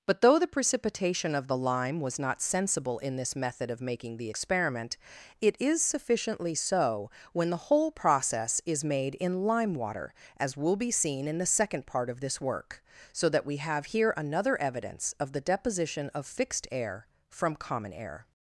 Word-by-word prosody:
But 195 0 +2
though 255 +7 +10
the 355 - +3
precipitation 210 - +1
of 140 -2 -2
the 130 -1 +1
lime 130 +4 0
was 130 -3 -3
not 135 -3 -2
sensible 170 - +1
in 135 -1 -5
this 130 -1 -2
method 125 -2 -4
of 120 +1 -6
making 120 -2 -6
the 115 -2 -7
experiment, 125 - -1 0.4
it 210 -2 +4
is 310 +5 +3
sufficiently 235 - +1
so 115 - +1 0.2
when 170 0 +1
the 175 - -4
whole 305 +2 +5
process 115 - +3
is 160 -3 -1
made 135 -2 -1
in 185 +1 -1
lime 225 -4 +2
water, - - -6 0.2
as 140 +1 -2
will 170 +7 +2
be 240 +1 -2
seen 145 -7 +2
in 155 +3 -2
the 180 - -1
second 180 - +3
part 125 -2 -3
of 125 +1 -7
this 135 -1 -3
work; 130 -2 -5 0.3
so 165 - +3
that 155 -2 +1
we 145 0 -3
have 150 -1 -2
here 220 +2 +3
another 165 - 0
evidence 130 -4 -3
of 140 -2 -5
the 145 - -3
deposition 170 - -1
of 145 -3 -7
fixed 255 - -2
air - - -5 0.2
from 170 -4 -2
common 115 -9 -6
air. - - -12
150 Hz, 185 wpm, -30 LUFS, 130-195 Hz, 0.4 s, though